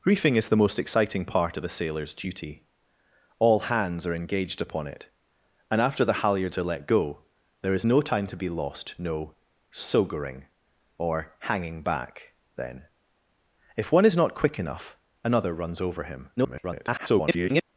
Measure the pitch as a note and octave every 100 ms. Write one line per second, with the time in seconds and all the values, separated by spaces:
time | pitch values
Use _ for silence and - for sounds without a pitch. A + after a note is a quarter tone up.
0 | - G3+ D3+ A#2+ - G#2+ G#2 - - A2+
1 | A2 G2 F2 F#2 E2+ - E2 - E2 D#2
2 | D2+ - F#2+ - D2+ D2 _ _ _ _
3 | _ _ _ _ A#2 G#2+ - A#2 F#2+ F2
4 | E2+ E2+ E2+ G2 F#2 - E2 D#2+ D2 -
5 | - _ _ _ _ _ _ A2 B2+ C#3
6 | A2+ G#2 G#2+ G2 F#2 F#2 F2 D#2+ C#2+ A2
7 | D2+ C#2+ _ _ _ _ F#2+ F#2+ A2+ C3
8 | C#3+ G#2+ G2 F2 F2+ E2 C#2+ - - -
9 | F2 D#2 D2+ _ _ _ _ - - A#2+
10 | F#2 D#2 C#2 C2 - _ _ _ _ -
11 | E2+ D#2+ D#2+ _ - G#2 E2+ E2 D#2 D2+
12 | B1 - - _ _ - B1+ B1+ C#2 _
13 | _ _ _ _ _ _ _ - - E3+
14 | G#3+ E3+ D#3 - C#3+ - D#2+ C2+ - -
15 | _ _ A#2 A#2+ F#2+ E2+ E2+ E2+ F#2 E2
16 | D2+ C2 C#2 - C3 B2 F2+ - - B2
17 | - G#2 D#2+ E2+ F2+ D3+ _